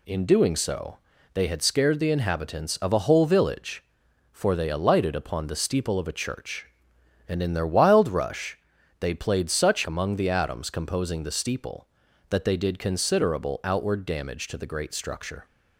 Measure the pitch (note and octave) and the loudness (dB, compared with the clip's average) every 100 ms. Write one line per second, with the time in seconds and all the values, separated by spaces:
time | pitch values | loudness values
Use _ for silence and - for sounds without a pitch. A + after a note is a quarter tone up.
0 | - F#2+ F#2 G#3+ B2+ D#2+ - D2 - - | -4 -4 4 4 4 2 -2 -4 -8 -14
1 | _ _ _ - F2+ D#2+ - C#3 C#3+ D3+ | _ _ _ -2 -2 0 0 2 2 2
2 | D#3 D3+ G#2+ E2 D#2 D#2 E2 - F#2 G#2+ | 0 0 0 -2 -4 -8 -6 -4 2 2
3 | F#2 D#3+ D#3 F#3+ F#2 - - - _ _ | 6 6 6 4 2 -2 -10 -14 _ _
4 | _ _ _ - G#2 F2 D#2+ D2+ G2 F#3 | _ _ _ -2 0 2 0 0 2 4
5 | E2+ D2+ - E2 D#2 - - C3+ A#2+ F#2+ | 2 -4 -4 -4 -4 -4 -2 -2 0 -2
6 | E2 - - - - - - _ _ _ | -2 -6 -8 -8 -10 -12 -14 _ _ _
7 | _ _ - F2 F2 E2+ E2 F2+ E3+ G#3+ | _ _ -6 -2 0 0 2 6 8 8
8 | G3 F2+ C2 - - - _ _ _ _ | 6 0 -2 -6 -12 -14 _ _ _ _
9 | F2 E2 - F#2+ E2 - F3+ G#3 - E2 | -2 -2 0 2 2 2 4 2 -2 -2
10 | F#2+ G2+ F#2+ F#2 D2 B1 - - E2 F#2 | -2 0 0 0 0 -4 -6 -6 -4 -2
11 | F2 E2 D2+ - - B2+ - - _ _ | -2 -4 -4 -4 -4 -6 -8 -12 _ _
12 | _ _ _ G2 G#2 F#2 F#2+ F2+ G2+ F#2 | _ _ _ 0 2 2 0 -2 -2 -2
13 | - F#3+ F2+ D2+ C#2 - F#2+ F#2+ G2+ G2+ | 0 2 2 0 -4 -4 -2 -2 0 -4
14 | F#2 D#2 C#2 B1+ - D#2+ D2 D2+ D2+ - | -2 -6 -6 -10 -10 -10 -8 -6 -6 -8
15 | - - - - - _ _ | -8 -10 -10 -14 -18 _ _